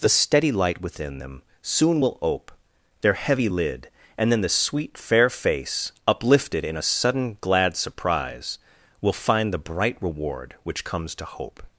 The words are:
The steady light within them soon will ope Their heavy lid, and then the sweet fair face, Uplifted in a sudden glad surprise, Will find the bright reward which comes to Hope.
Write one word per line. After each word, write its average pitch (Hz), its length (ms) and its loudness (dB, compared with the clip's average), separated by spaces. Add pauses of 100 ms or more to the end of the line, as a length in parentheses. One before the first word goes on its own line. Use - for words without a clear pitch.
The 147 80 4
steady 147 420 4
light 92 300 0
within 73 380 -6
them 67 260 -12 (180)
soon 160 400 2
will 131 220 0
ope 82 300 -2 (500)
Their 104 120 4
heavy 127 360 0
lid, 80 420 -2 (280)
and 113 140 2
then 113 100 4
the 92 80 0
sweet - 480 -2
fair 117 320 4
face, - 640 -4 (120)
Uplifted 110 600 2
in 80 120 -4
a 78 60 -6
sudden 123 560 -2
glad 92 380 2
surprise, 65 800 -4 (420)
Will 101 120 2
find 110 400 0
the 90 40 -4
bright 82 440 -2
reward 73 540 -6 (100)
which - 180 -6
comes 82 320 -6
to 85 100 -10
Hope. - 380 -12 (160)